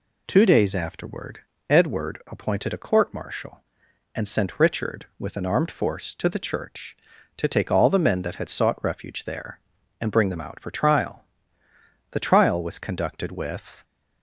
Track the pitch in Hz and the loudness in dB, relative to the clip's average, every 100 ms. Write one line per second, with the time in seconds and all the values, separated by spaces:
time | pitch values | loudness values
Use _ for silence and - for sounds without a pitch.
0 | _ _ - 185 214 131 101 95 85 - | _ _ 2 4 6 6 4 -2 -6 -8
1 | - - - - _ _ - 156 175 95 | -12 -10 -12 -14 _ _ 4 4 4 -2
2 | 76 - - - - 101 - 90 - 220 | -4 -8 -14 -8 -4 -2 -4 -8 2 2
3 | - 82 - - - - _ _ _ _ | 2 -6 -10 -12 -12 -18 _ _ _ _
4 | _ - 104 - 95 - 165 - - - | _ -4 -2 0 -2 2 2 2 -8 -8
5 | - _ 98 101 92 107 160 - 82 80 | -18 _ -6 -4 0 0 0 -2 -4 -4
6 | - - 175 190 - - - - - _ | -10 -4 -4 -4 -6 -6 -8 -14 -16 _
7 | _ - _ - 147 - 95 95 120 190 | _ -20 _ -4 0 0 2 4 6 4
8 | 143 92 90 - 90 - 113 - 90 80 | 2 2 -2 -6 -4 2 2 2 -4 -4
9 | 95 - - 78 - - _ _ _ _ | -10 -10 -8 -8 -10 -16 _ _ _ _
10 | 113 113 101 85 78 - - - 151 147 | 0 2 2 -2 -10 -10 -10 0 2 2
11 | 87 - _ _ _ _ _ _ _ _ | 0 -10 _ _ _ _ _ _ _ _
12 | _ - - 196 160 87 85 - - 90 | _ -6 4 4 6 2 -2 -6 -6 -4
13 | 82 - 87 90 73 90 - - _ _ | -4 -4 -8 -4 -6 -6 -12 -20 _ _
14 | _ _ | _ _